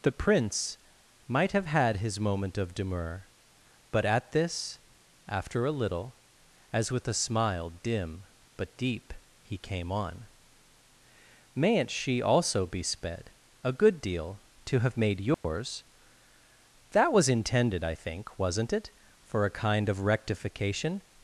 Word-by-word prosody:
The - - +5
Prince 200 - +2 0.5
might 180 +10 +3
have 200 -3 +1
had 125 -9 +4
his 105 0 -3
moment 100 -3 -1
of 95 -3 -3
demur, 90 -1 -5 0.6
but 110 - +3
at 105 +2 +2
this, 160 +1 0 0.5
after 120 - -2
a 145 - +2
little, 110 - -3 0.6
as 110 +1 +1
with 125 -1 -2
a 115 - 0
smile 105 -7 +1
dim 95 -6 -3 0.3
but - - -7
deep, 125 -3 -3 0.3
he - - -9
came 90 -2 -6
on. 105 +3 -4 1.3
"Mayn't 185 - +3
she 125 -2 0
also 165 - +4
be 90 +1 -6
sped, - - -4 0.3
a 125 - +1
good 185 +4 +5
deal, 95 0 -5 0.2
to 130 - +2
have 125 -1 0
made 105 -3 +2
yours? 145 +12 -2 1.1
That - - +6
was 185 -10 +7
intended, 120 -5 +2
I 80 0 -1
think, 85 +7 -9
wasn't 100 +4 0
it? 210 +1 -2 0.4
for 105 -2 +1
a 100 - +2
kind 105 +1 +1
of 100 -1 -1
rectification." 105 - -1
110 Hz, 140 wpm, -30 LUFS, 95-130 Hz, 1.3 s, was